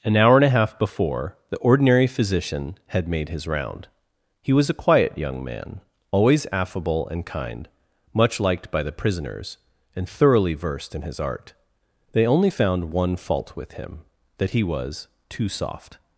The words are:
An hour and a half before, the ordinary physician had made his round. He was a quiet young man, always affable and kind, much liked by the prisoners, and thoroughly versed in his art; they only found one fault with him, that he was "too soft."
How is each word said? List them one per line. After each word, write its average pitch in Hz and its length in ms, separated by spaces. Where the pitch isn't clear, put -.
An 107 140
hour 117 180
and 139 100
a 143 40
half 120 300
before, 73 580
the - 80
ordinary 127 480
physician 87 680
had 87 200
made 78 220
his 78 160
round. 73 420
He - 100
was 139 160
a - 120
quiet 147 360
young 65 280
man, 58 360
always 120 420
affable 87 580
and 85 140
kind, 60 460
much 113 280
liked 92 320
by 80 100
the 76 180
prisoners, 73 580
and 92 140
thoroughly 110 460
versed 76 400
in 73 80
his 71 160
art; 69 340
they 113 120
only 165 240
found 92 460
one 90 240
fault - 400
with - 160
him, - 300
that 95 140
he 117 120
was 76 460
"too 104 220
soft." - 480